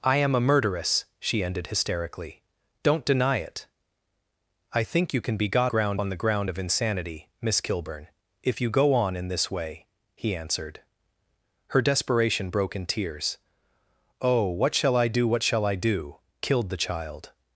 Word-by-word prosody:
"I 130 +1 +4
am 140 -1 +3
a 125 - +3
murderess," 115 - +3
she 110 -4 0
ended 90 -1 -4
hysterically. 85 -1 -3 0.4
"Don't 145 -2 +2
deny 135 -1 +3
it!" - - -8 1.1
"I 115 - +2
think 170 +9 0
you 130 - +1
can 110 -2 -3
be 105 - +1
got 125 +5 +2
ground 105 -4 0
on 100 -1 -2
the 95 - -4
ground 100 0 0
of 95 -2 -5
insanity, 90 -5 -1
Miss 110 -3 +3
Kilburn, 75 -3 -5 0.3
if 125 -1 -2
you 120 -2 0
go 140 +4 +5
on 100 -8 +1
in 90 0 -6
this 90 -2 0
way," 85 -5 -7 0.3
he 105 -5 -3
answered. 80 -1 -4 0.9
Her 135 - +3
desperation 115 -7 +2
broke 100 +1 -1
in 95 - -6
tears. 80 -7 -2 0.8
"Oh, 125 -4 +3
what 90 +10 0
shall 135 -5 +3
I 120 -1 +4
do 120 +1 +2
what 115 0 +1
shall 110 -2 +2
I 100 -1 +1
do? 95 -7 -2 0.2
Killed 120 -8 +1
the 90 -2 -1
child!" 80 -4 -7
105 Hz, 170 wpm, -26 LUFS, 90-125 Hz, 1.1 s, go